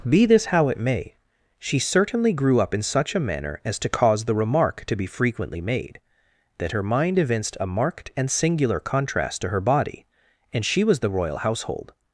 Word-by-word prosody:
Be 170 - +7
this 225 -2 +6
how 165 -5 +3
it 120 - -3
may, 125 +1 -2 0.5
she 140 - -1
certainly 215 - +2
grew 135 -4 +3
up 100 - 0
in 100 - -1
such 105 - 0
a - - +1
manner 75 0 -5
as - - -3
to - - -2
cause 110 0 +3
the 115 - +1
remark 110 +10 +1
to 115 - -2
be 100 -3 -4
frequently 110 -6 -3
made - - -5 0.6
that - - -4
her 105 - -2
mind 150 - 0
evinced 115 -10 0
a 95 - -2
marked 95 - -3
and 130 0 -2
singular 160 -8 +1
contrast 135 +1 -2
to - - -3
her - - -1
body, - - 0 0.5
and 115 - -2
she 190 - +2
was 205 - +3
the 110 -5 0
royal 90 -6 -3
household. 110 0 -4
125 Hz, 200 wpm, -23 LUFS, 105-165 Hz, 0.6 s, Be